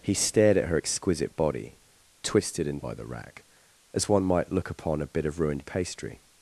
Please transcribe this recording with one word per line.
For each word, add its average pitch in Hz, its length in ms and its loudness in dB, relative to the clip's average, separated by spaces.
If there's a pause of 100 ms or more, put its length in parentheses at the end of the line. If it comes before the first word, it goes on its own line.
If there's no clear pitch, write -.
He 101 140 0
stared 107 420 4
at 85 100 2
her 82 100 2
exquisite - 600 -2
body, 65 440 -2 (440)
twisted - 440 0
and 71 160 -6
by 60 160 -8
the 57 100 -12
rack, 58 400 -14 (480)
as - 160 -2
one 101 140 6
might 90 280 2
look 90 200 -2
upon 78 300 -4
a 73 60 -4
bit 76 180 -4
of 76 140 -4
ruined 73 280 -2
pastry. - 560 -8 (180)